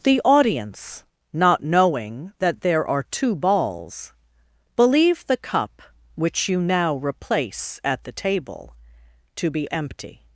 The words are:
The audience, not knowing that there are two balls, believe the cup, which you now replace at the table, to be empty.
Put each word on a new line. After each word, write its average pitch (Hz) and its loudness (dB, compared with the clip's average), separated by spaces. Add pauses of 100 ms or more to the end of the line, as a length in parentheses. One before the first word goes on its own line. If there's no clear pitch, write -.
The 269 4
audience, 208 2 (280)
not 175 4
knowing 156 0
that 170 -2
there 165 0
are 135 -2
two 240 -2
balls, 131 -2 (640)
believe 302 4
the 254 0
cup, - -4 (360)
which 160 -2
you 185 0
now 175 0
replace 139 -4
at 135 -4
the 131 -12
table, - -6 (600)
to 165 -2
be 147 -4
empty. 147 -10 (120)